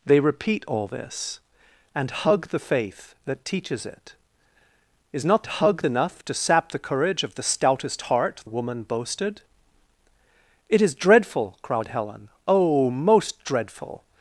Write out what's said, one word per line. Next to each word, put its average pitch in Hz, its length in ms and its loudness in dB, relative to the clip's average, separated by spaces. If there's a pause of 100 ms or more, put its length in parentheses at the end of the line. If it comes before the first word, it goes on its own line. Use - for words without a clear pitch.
They 143 140 6
repeat 151 460 -2
all 107 220 -4
this, - 520 -12 (540)
and 139 160 -4
hug 160 400 0
the 165 100 -4
faith - 560 -4 (100)
that 135 200 -8
teaches 165 400 -6
it. - 280 -16 (1000)
Is 139 120 -6
not 202 200 2
hug - 380 0
enough 139 440 -2
to 127 80 -6
sap - 380 0
the - 60 -8
courage 156 460 -2
of 117 100 -12
the 123 80 -10
stoutest - 600 -2
heart 131 420 -2
woman 120 380 -6
boasted?" 123 600 -6 (1300)
"It 208 120 4
is 170 140 2
dreadful!" 170 680 4
cried 113 260 -4
Helen; 104 420 -8 (160)
"oh! 160 440 4
most 175 540 2
dreadful! - 600 -6 (160)